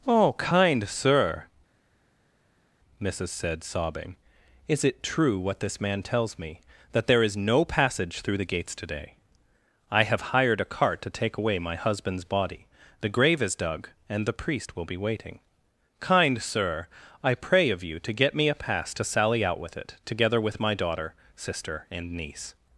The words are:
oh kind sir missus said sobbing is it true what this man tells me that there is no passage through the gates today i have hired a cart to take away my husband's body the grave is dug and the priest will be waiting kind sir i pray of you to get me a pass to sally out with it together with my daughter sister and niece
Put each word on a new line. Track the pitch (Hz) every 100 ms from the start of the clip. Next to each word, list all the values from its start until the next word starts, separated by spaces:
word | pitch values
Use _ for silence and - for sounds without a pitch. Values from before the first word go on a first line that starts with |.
| -
oh | 233 175
kind | - - 175 185 127 101
sir | - 131 139 90 82 - _ _ _ _ _ _ _ _ _ _ _ _ _ _ _
missus | 101 - 92
said | - 87 80
sobbing | - 87 82 80 82 95 _ _ _ _ -
is | 151
it | 139 -
true | - - 156 98
what | 95 95
this | 104 -
man | 101 101
tells | - 120 113 -
me | 78 80 - - _
that | 117 113
there | 120
is | 110 98
no | 101 123
passage | 170 - 131 - 87 -
through | - 98
the |
gates | 95 90 -
today | - - 73 76 _ _ _ _ _ _ _ _
i | 107
have | 104 107 -
hired | 131 131 101
a |
cart | 95 - 123 87
to | 113
take | - 113 -
away | 110 95
my | 85
husband's | 82 110 101 - 90
body | - 98 92 - _ _ - _
the | 107
grave | 110 143 165
is | 101 -
dug | 85 76 - _ _
and | 104 107
the | -
priest | - 127 - -
will |
be | 85 90
waiting | 104 113 - - _ _ _ _ _ _
kind | - 185 156 120
sir | - 113 92 80 85 - - -
i | 139
pray | 123 - 185 151
of | 90
you | 90 80
to | -
get | 113 139
me | 147 151
a |
pass | 143 - 95 -
to | -
sally | 107 113 107 117
out | 95 85
with | 85 -
it | - -
together | - 110 113 117
with | 107 -
my | 110
daughter | 104 87 82 80 _ _
sister | - - - - 78 -
and | 90 87
niece | 85 78 - - _ _